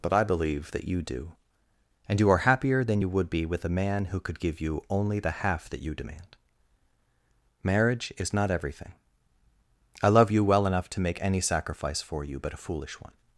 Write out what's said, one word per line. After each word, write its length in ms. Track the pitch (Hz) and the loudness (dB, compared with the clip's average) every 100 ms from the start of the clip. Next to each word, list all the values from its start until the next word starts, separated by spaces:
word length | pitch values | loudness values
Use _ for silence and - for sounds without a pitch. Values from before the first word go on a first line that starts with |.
But 120 | 87 | 2
I 100 | 98 | 2
believe 480 | 104 87 80 73 73 | 2 0 0 -2 -6
that 140 | - | -8
you 160 | - 90 | -4 -4
do; 320 | 78 64 82 - _ _ _ _ _ _ - | -4 -8 -10 -16 _ _ _ _ _ _ -4
and 100 | 104 | 4
you 100 | 104 | 6
are 100 | 92 | 6
happier 440 | 127 131 139 131 | 6 4 2 0
than 180 | 120 104 | 2 0
you 100 | 95 | 2
would 200 | 95 90 | 0 0
be 160 | 82 | -2
with 200 | 80 87 | -2 -4
a 40 | 85 | -2
man 380 | 90 98 101 92 | -2 0 -2 -2
who 140 | 95 | -6
could 180 | - 80 | -6 -4
give 220 | 85 76 | -4 -2
you 240 | 78 76 - | -4 -4 -4
only 300 | 98 104 104 | -2 0 -2
the 120 | 82 | -2
half 380 | - 101 85 - | -2 -2 -4 -6
that 120 | - | -8
you 140 | 76 | -8
demand. 420 | 73 64 - - - _ _ _ _ _ _ _ _ _ _ _ _ | -8 -10 -12 -18 -20 _ _ _ _ _ _ _ _ _ _ _ _
Marriage 500 | 95 101 113 120 - - | 0 2 2 0 -6 -8
is 160 | 92 | -2
not 180 | 104 101 | 0 0
everything. 420 | 87 73 - - - _ _ _ _ _ _ _ _ _ - | 0 -2 -8 -18 -20 _ _ _ _ _ _ _ _ _ 0
I 80 | 101 | 6
love 220 | 110 110 | 6 6
you 140 | 107 | 4
well 200 | 101 101 | 4 4
enough 240 | 98 90 - | 4 0 -2
to 100 | - | -2
make 200 | 90 85 | -2 0
any 200 | 98 95 | 0 0
sacrifice 600 | - 82 - 80 73 73 | 0 -2 -4 -6 -6 -6
for 220 | - 78 | -8 -8
you 160 | 71 67 | -6 -6
but 140 | 73 | -8
a 40 | - | -8
foolish 440 | - 80 73 - | -8 -8 -8 -14
one. 120 | - _ _ | -18 _ _